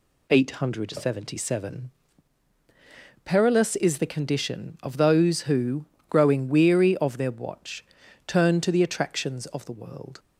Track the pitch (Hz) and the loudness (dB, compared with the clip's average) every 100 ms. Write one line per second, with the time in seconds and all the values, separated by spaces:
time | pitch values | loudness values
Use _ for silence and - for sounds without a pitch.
0 | _ _ _ 135 131 - 131 110 104 - | _ _ _ 2 4 -2 -4 -4 -8 -6
1 | 127 107 110 - - 117 98 117 127 _ | -6 -6 -10 -10 -6 -6 -6 -12 -14 _
2 | _ _ _ _ _ _ _ _ _ - | _ _ _ _ _ _ _ _ _ -20
3 | - _ - 190 226 226 220 - 190 143 | -20 _ 0 2 4 4 2 0 0 0
4 | 160 - 139 143 - 120 - - 131 135 | -4 -4 -2 -2 -4 -8 -12 -12 -10 2
5 | 151 160 175 160 - 135 123 143 151 _ | 4 6 4 0 0 0 0 -4 -8 _
6 | _ 160 147 139 131 151 165 175 185 190 | _ 4 4 2 2 4 6 6 2 2
7 | 147 120 131 117 123 - - - _ _ | -2 -2 -6 -6 -12 -12 -16 -16 _ _
8 | - _ - 180 170 170 175 175 175 - | -20 _ -2 2 4 2 2 0 0 -2
9 | 151 - 143 127 113 143 - 113 117 - | -6 -4 -8 -8 -10 -12 -12 -14 -14 -16
10 | - 135 _ | -16 -20 _